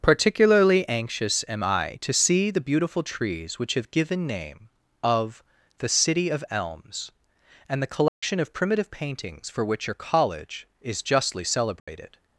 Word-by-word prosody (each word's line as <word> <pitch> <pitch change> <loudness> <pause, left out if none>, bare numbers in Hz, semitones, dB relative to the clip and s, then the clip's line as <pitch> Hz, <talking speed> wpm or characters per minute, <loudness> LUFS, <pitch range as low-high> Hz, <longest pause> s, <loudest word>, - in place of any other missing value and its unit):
Particularly 190 - +6
anxious 115 -2 -1
am 105 -2 -6
I 95 -3 -1
to - - -3
see 180 +8 +5
the 185 -7 -3
beautiful 165 +4 0
trees 90 - -6
which 120 +2 -2
have 120 -4 -4
given 170 +3 0
name 95 - -8 0.3
of 115 -1 0 0.3
"the - - -4
City 175 +2 +4
of 150 -2 -3
Elms," 85 -7 -6 0.6
and 135 0 -2
the 135 - -6
collection 160 +5 0
of 160 - -3
primitive 210 +2 -1
paintings 130 - -9
for - - -4
which 110 0 -2
your - - -5
college - - -1
is - - -5
justly 135 -10 +1
celebrated. 110 0 -3
135 Hz, 150 wpm, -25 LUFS, 110-175 Hz, 0.6 s, Particularly